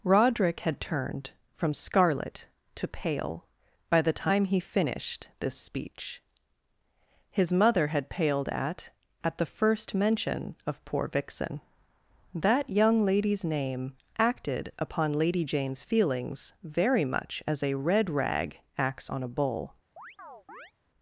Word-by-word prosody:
Roderick 200 -2 +5
had 160 -3 -2
turned 135 -2 -4 0.2
from 155 -4 0
scarlet 175 -6 +2 0.3
to - - -4
pale 85 +1 -4 0.5
by 165 -1 +7
the 160 0 +2
time 200 +4 +2
he 190 -1 +2
finished 475 - -2
this - - -2
speech. - - -7 1.1
His 185 -4 +1
mother 185 -4 +5
had 145 -3 -2
paled 145 -5 0
at 150 +6 -4 0.3
at 165 - -1
the 170 - +1
first 220 +5 +1
mention 215 +3 0
of - - -5
poor - - -2
Vixen. - - -4 0.7
That 225 - +3
young 220 +1 +5
lady's 205 +1 +2
name 135 -4 -3 0.2
acted 230 +2 0
upon 155 -3 -1
Lady 170 +4 +2
Jane's 135 -3 -2
feelings 145 - 0
very 175 - +2
much 130 - -3
as 150 -2 0
a 140 -1 0
red 180 +9 +2
rag 145 -4 -1 0.2
acts 130 0 -1
on 135 - -4
a 125 - -4
bull. 130 0 -3
165 Hz, 130 wpm, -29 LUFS, 140-205 Hz, 1.1 s, by